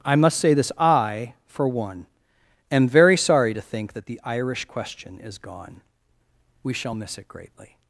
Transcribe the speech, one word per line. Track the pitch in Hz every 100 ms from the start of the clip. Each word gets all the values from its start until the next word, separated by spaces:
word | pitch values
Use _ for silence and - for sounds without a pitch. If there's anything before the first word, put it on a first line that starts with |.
I | -
must | 143 156 -
say | 165
this | 143 127 -
I | 160 147 107 107 117 _ _
for | - 135
one | 123 104 92 - _ _ _ _ _ _
am | 135 131
very | 147 180 185
sorry | - 151 117
to | 110
think | - 113 104
that | 110
the | 101 113
Irish | 127 120 127 127
question | - - - - - 92
is | 110 101
gone. | 98 90 87 - _ _ _ _ _ _ _ _
We | 135
shall | 120 127
miss | 110 104 -
it | -
greatly. | 87 87 _ - _